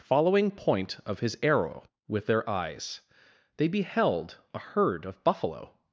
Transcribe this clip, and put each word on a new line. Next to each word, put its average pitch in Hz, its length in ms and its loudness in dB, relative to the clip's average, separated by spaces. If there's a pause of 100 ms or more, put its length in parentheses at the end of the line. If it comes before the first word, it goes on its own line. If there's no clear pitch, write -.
Following 185 480 4
point 120 560 -2
of 101 140 -4
his 120 240 -2
arrow 120 400 0 (240)
with 107 180 -2
their 113 240 2
eyes, 85 520 -6 (560)
they 151 100 2
beheld 170 720 0 (180)
a - 40 -6
herd 104 460 0
of 95 200 -10
buffalo. 104 500 -2 (180)